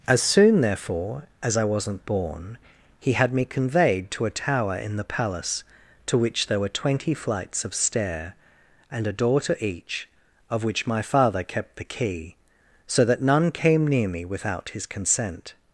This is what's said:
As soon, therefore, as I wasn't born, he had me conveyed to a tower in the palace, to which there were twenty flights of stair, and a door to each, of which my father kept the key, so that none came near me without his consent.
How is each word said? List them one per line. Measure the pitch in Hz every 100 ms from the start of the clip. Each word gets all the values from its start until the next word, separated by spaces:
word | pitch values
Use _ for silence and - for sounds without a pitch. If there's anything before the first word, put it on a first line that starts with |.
| -
As | 127
soon, | - - 214 208
therefore, | 113 98 - 85 95 135 - _
as | 123
I | 110
wasn't | 107 104 107 98
born, | - 101 85 78 90 120 - _ _ _
he | -
had | 113 127
me | 127
conveyed | - 135 131 160 160 95 95
to | -
a | 110
tower | - - 139 101
in | 92 107 104
the |
palace, | 101 - 113 90 - - - - _ _ -
to | 127
which | 117 - -
there | 104
were | 101
twenty | - 143 139 -
flights | 147 - 101 - -
of | 101
stair, | - - 120 98 80 82 - _ _ _ _ _
and | 117 107
a |
door | 101 120 139
to | - -
each, | 104 87 - - - _ _ _ _
of | 117
which | 113 101 -
my | 110
father | - 139 123 95
kept | 90 - - -
the |
key, | - - 113 87 85 _ _ _ _ _ -
so | -
that | 117 123
none | 131 147 170
came | - 160 160 151
near | 135 101
me | 85 87
without | 98 110 90 -
his | 107 -
consent. | - 95 - 107 80 - - _